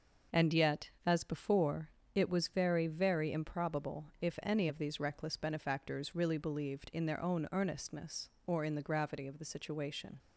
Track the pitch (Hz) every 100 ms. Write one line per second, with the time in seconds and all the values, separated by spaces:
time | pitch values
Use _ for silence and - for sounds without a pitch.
0 | _ - - 165 165 165 156 147 - -
1 | - 175 - 160 - 202 151 156 156 -
2 | _ 196 180 180 170 - 180 170 165 156
3 | 190 170 156 156 156 175 170 185 - 151
4 | 151 - 175 - - 214 165 147 147 151
5 | 147 - 160 - 156 156 - 135 - 139
6 | 139 170 170 156 156 147 143 139 - 165
7 | 160 156 175 175 151 190 196 - - 151
8 | 165 - - _ - 165 156 147 143 156
9 | 151 147 135 151 156 - - 151 147 -
10 | - 135 -